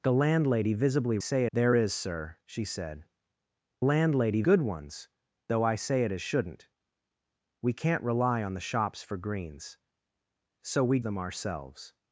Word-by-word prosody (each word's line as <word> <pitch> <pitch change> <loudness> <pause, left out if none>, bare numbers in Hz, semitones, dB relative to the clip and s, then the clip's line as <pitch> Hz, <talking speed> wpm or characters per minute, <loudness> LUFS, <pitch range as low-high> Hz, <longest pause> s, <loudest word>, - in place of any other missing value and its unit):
The 130 - +3
landlady 135 -6 +3
visibly 120 -1 +1
say. 125 +5 0
"There 120 +1 +4
is, 110 -4 +3
sir," 80 -4 -5
she 115 - -6
said: 80 -6 -7 0.8
"landlady 135 -6 +3
good 185 - +6
ones, 80 - -7 0.4
though 115 0 +1
I 115 -1 +2
say 130 +4 0
it 110 - -1
as 90 -2 -5
shouldn't. - - -3 0.9
We 125 +1 +1
can't 160 +4 -1
rely 120 -1 +1
on 95 -1 -5
the 95 - -7
shops 85 - -2
for 100 - -8
greens. 90 -7 -8 0.8
So 135 - 0
we 130 +1 +3
them 105 -4 -4
ourselves." 75 -6 -8
115 Hz, 150 wpm, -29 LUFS, 95-130 Hz, 0.9 s, good